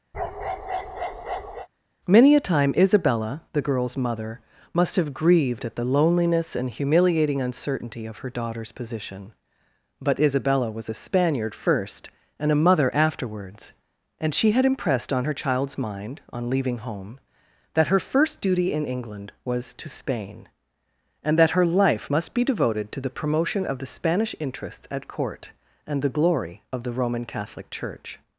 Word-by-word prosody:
Many 250 +10 +10
a 290 - +5
time 145 - +2
Isabella, 155 - +3
the 145 - +1
girl's 125 -3 -1
mother, 115 -2 -4 0.3
must 175 +2 +2
have 150 -6 +1
grieved 155 -7 +3
at 115 - -7
the 120 - -2
loneliness 165 +4 +3
and 125 0 -2
humiliating 155 +2 +3
uncertainty 125 -3 -4
of 110 -1 -10
her 130 - -7
daughter's 115 -2 -6
position, 110 -4 -8 0.7
but - - +1
Isabella 135 -4 +2
was 110 0 -8
a - - -3
Spaniard 145 - 0
first - - -1 0.3
and 150 +1 +1
a - - +3
mother 155 -4 +4
afterwards, 110 -10 -2 0.5
and 155 -2 -1
she 220 -1 +5
had 260 +4 +3
impressed 145 - +1
on 125 -1 0
her 150 +3 -1
child's 135 0 -1
mind, 110 +2 -6
on 120 0 -6
leaving 130 -2 -1
home, 110 +1 -10 0.5
that 160 -1 +4
her 195 +1 +4
first 295 - +1
duty 180 -2 +2
in 150 0 -1
England 110 -6 -7
was 125 0 -3
to - - -4
Spain, 110 -7 -6 0.7
and 155 +2 +1
that 165 -1 +7
her 180 0 +4
life 170 - +2
must 155 +3 0
be 245 0 +1
devoted 110 - 0
to 135 - -6
the 135 - -3
promotion 160 +8 -1
of 135 -2 -4
the 135 - -6
Spanish 180 +10 0
interests 135 -4 -7
at - - -6
court - - -6 0.3
and 145 -2 -2
the 140 - +2
glory 145 - 0
of 125 -2 -5
the 120 -1 -4
Roman 120 -1 -2
Catholic 105 -2 -9
Church. - - -8
135 Hz, 155 wpm, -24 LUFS, 120-165 Hz, 0.7 s, Many